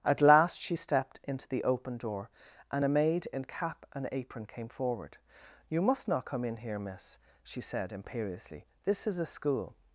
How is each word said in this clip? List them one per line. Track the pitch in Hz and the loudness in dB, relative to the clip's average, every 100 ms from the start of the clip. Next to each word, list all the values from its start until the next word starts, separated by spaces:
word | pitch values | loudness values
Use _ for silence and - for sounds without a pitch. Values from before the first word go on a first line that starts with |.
At | - 143 | 2 6
last | 147 151 170 - | 10 10 8 0
she | - | -2
stepped | 170 - 139 131 - | -2 2 2 0 -10
into | - 135 - | -6 -6 -2
the | 131 | 0
open | - 127 - 120 | 2 0 -2 -6
door, | 113 101 107 _ - - - | -4 -6 -8 _ -20 -20 -6
and | 143 | -2
a | 139 | 2
maid | 147 156 170 - | 4 4 2 -2
in | 135 | -6
cap | 135 - 165 - - | -8 -6 -6 -6 -12
and | 139 131 | -8 -4
apron | 135 123 120 | -6 -6 -10
came | 110 - 113 | -10 -10 -10
forward. | - 127 113 76 - _ - - - _ | -4 -4 -4 -8 -14 _ -20 -20 -20 _
"You | 160 | 0
must | 202 269 - | 0 0 0
not | 143 - | -2 -2
come | 127 | -4
in | 123 113 | -4 -6
here, | 117 104 | -6 -6
miss," | 101 95 - - _ _ | -6 -8 -12 -14 _ _
she | - 131 | -12 -4
said | - 120 92 | -4 -2 -4
imperiously. | 98 - 120 104 92 - 76 - _ | -8 -8 -4 -4 -4 -8 -12 -16 _
"This | - 202 220 | -2 0 0
is | 175 | -2
a | 165 | -2
school." | - 147 131 90 - _ | -2 0 0 -2 -12 _